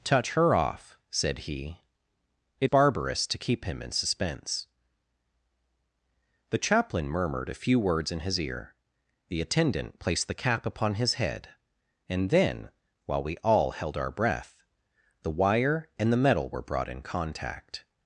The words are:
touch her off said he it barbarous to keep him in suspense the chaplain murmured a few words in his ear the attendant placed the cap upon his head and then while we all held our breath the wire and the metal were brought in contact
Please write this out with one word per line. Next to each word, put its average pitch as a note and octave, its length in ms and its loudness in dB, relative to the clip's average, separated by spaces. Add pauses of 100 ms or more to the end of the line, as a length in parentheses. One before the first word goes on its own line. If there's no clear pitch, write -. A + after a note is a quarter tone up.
touch - 280 2
her D#3+ 240 6
off - 420 0 (140)
said - 280 -2
he D2 400 -8 (800)
it C3+ 120 0
barbarous B2+ 600 4
to - 120 -6
keep - 260 -2
him B1+ 180 -6
in C2 80 -10
suspense - 760 -4 (1800)
the A2+ 80 0
chaplain G3 480 0
murmured C#2+ 420 -2
a - 60 -8
few B2+ 240 2
words E2 320 2
in E2 100 -4
his F#2 180 -4
ear B1 360 -6 (540)
the E2 120 -2
attendant E2+ 580 -2
placed - 300 -2
the G2 60 -4
cap A#2 300 -2
upon G#2+ 300 -2
his A#2 200 0
head D#2 340 -4 (600)
and F#2+ 220 0
then C#2 400 0 (340)
while C#2+ 180 -2
we D#2 200 -4
all F#2 280 4
held D2+ 260 -6
our C2+ 140 -2
breath G2 520 -4 (600)
the E2 80 -2
wire A#2 580 2 (100)
and A#2 140 2
the B2 100 4
metal F2 260 4
were B1 140 -6
brought C2+ 260 -2
in B1 120 -10
contact - 840 -6 (200)